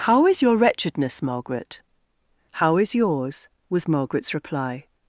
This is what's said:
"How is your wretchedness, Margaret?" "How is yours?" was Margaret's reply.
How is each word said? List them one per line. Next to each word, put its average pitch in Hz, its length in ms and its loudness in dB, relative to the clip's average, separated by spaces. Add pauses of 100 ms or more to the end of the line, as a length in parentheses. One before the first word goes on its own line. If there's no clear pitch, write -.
"How 247 200 6
is 381 160 4
your 240 160 4
wretchedness, 165 640 0
Margaret?" 123 600 -6 (720)
"How 165 260 2
is 214 180 0
yours?" 147 540 -2 (180)
was 180 180 -2
Margaret's 143 480 -2
reply. 135 520 -6 (240)